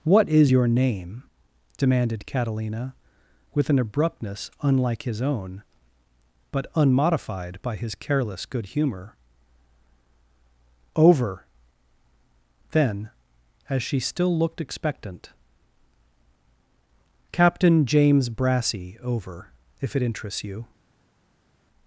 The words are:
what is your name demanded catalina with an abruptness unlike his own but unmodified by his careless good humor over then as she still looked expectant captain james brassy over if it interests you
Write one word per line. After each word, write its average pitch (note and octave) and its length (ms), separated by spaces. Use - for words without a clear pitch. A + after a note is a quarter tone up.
what F#3+ 260
is D3+ 220
your B2+ 200
name A#2 560
demanded B2 480
catalina A2+ 720
with D3 160
an C#3 120
abruptness A#2 680
unlike C3 420
his A2+ 180
own G#2 440
but C3+ 240
unmodified B2+ 880
by A2+ 120
his A2 220
careless A#2+ 480
good A2+ 220
humor A2 500
over C#3 520
then A2 400
as C3 140
she - 160
still F3 400
looked D#3+ 220
expectant - 720
captain E3+ 520
james C#3+ 440
brassy A#2 720
over G2+ 500
if - 160
it B2+ 60
interests A2 420
you G#2 220